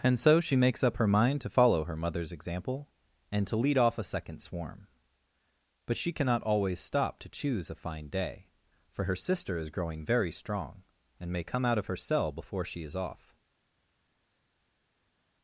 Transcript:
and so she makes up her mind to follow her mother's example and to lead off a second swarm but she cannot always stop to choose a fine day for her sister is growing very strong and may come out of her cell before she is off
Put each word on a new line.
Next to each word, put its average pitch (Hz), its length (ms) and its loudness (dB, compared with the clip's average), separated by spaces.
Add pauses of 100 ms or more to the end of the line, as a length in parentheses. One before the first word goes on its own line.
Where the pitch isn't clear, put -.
and 127 160 4
so 156 200 8
she 160 160 0
makes 127 280 4
up 123 140 2
her 110 100 4
mind 113 340 4
to - 80 -6
follow 107 340 6
her 80 120 -2
mother's 82 360 -2
example 92 600 -6 (400)
and 104 160 2
to - 80 -2
lead 135 220 2
off 120 220 4
a 104 40 -4
second 85 360 -6
swarm 85 480 -8 (960)
but 120 120 -2
she - 140 -2
cannot 127 320 0
always 101 360 2
stop 135 400 -2
to - 100 -14
choose 113 400 -2
a 80 60 -6
fine 78 340 -8
day 82 420 -6 (380)
for - 160 -4
her 92 100 0
sister 98 420 -2
is 80 120 -4
growing 80 360 -4
very 110 260 0
strong 92 520 -8 (360)
and 87 120 -4
may 87 120 -2
come 127 220 -2
out 120 120 2
of 101 100 -4
her 92 100 -4
cell 104 340 0
before 87 320 -6
she 85 180 -8
is 78 140 -8
off - 400 -8 (2000)